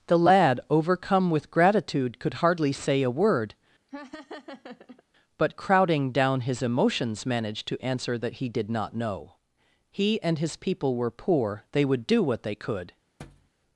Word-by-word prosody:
The 170 -1 +5
lad, 170 -7 +6
overcome 180 +4 +2
with 155 -3 -2
gratitude, 165 - +2
could 155 - -4
hardly 170 -4 +2
say 140 0 -1
a 125 -2 +1
word, 145 - +1 1.9
but - - 0
crowding 170 -8 +3
down 135 0 +1
his 130 0 -4
emotions, 125 - 0
managed 110 -4 -4
to - - -6
answer 125 -1 -3
that 120 0 -6
he 130 - -6
did 115 -2 -4
not 115 -2 -5
know. 110 -5 -7 0.5
He 210 +2 0
and 165 -1 -1
his 160 -1 -4
people 145 -10 -3
were 120 -1 -2
poor, 115 - -2
they 145 0 +2
would 135 -4 -1
do 230 -1 +3
what 125 - -2
they 105 -2 -5
could. - - -8
135 Hz, 155 wpm, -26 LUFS, 120-170 Hz, 1.9 s, lad